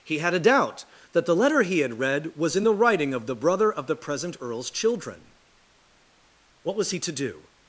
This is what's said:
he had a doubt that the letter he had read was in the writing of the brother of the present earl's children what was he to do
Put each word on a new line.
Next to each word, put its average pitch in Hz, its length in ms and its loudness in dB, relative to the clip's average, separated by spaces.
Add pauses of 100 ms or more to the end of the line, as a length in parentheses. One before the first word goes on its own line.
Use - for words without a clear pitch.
he 156 140 -4
had 170 160 0
a 180 60 0
doubt 170 460 2 (260)
that 170 140 2
the 170 100 2
letter 269 260 4
he 180 180 2
had 120 200 -2
read 143 360 -2
was 151 200 -2
in 196 100 0
the 220 100 4
writing 196 400 2
of 117 120 -4
the 127 100 -4
brother 185 360 2
of 139 140 -8
the 151 100 -2
present 147 440 -8
earl's 123 300 -8
children 175 640 -4 (1300)
what 190 140 -4
was 208 160 0
he 180 80 -4
to 170 120 -6
do 123 380 -8 (180)